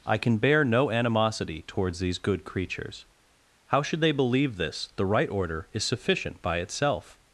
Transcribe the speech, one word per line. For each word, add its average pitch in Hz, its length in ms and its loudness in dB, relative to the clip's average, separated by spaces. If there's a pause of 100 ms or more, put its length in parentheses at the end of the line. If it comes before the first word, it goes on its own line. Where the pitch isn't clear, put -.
I 110 120 2
can 117 200 2
bear 143 280 4
no 123 260 2
animosity 110 680 0
towards 92 380 -2
these 90 180 0
good 95 260 -2
creatures: - 600 -8 (640)
how 135 140 2
should 151 200 -4
they 160 100 4
believe 131 460 2
this - 400 -4
the 101 80 2
right 107 240 2
order 82 420 -4
is 107 120 -4
sufficient - 580 -4
by 87 160 -2
itself? 92 640 -4 (140)